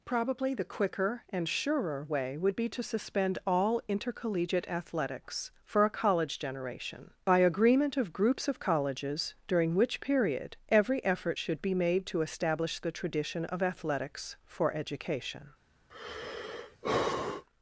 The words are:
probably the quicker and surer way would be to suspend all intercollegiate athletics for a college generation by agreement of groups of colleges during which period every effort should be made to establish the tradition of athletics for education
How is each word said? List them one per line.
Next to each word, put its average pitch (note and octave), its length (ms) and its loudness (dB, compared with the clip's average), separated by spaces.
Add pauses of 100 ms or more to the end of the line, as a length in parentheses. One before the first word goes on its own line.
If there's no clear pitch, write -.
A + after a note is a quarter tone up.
probably B3+ 520 -2
the G3 100 -2
quicker G3+ 640 -2
and F3 180 -2
surer E3 580 -2
way C3+ 300 0
would F#3 200 2
be A#3 140 0
to B3 120 -6
suspend G3 640 -2
all G3 420 2
intercollegiate G3 800 -2
athletics E3 840 -4 (120)
for G#3 220 4
a G#3 60 0
college E3+ 480 2
generation - 720 -8 (120)
by F#3 140 6
agreement A3+ 600 6
of G#3 140 0
groups A3 360 2
of C4+ 120 -4
colleges C#3+ 760 0 (120)
during E3 280 4
which G#3 260 2
period A#3 560 0 (120)
every A3 360 4
effort F#3 340 0
should - 240 -4
be F#3+ 140 0
made F3+ 320 2
to E3 140 -2
establish D#3+ 580 -2
the E3 140 -4
tradition D#3+ 540 -4
of F3+ 140 -6
athletics D3+ 840 -4
for - 280 0
education C#3+ 760 -6 (2250)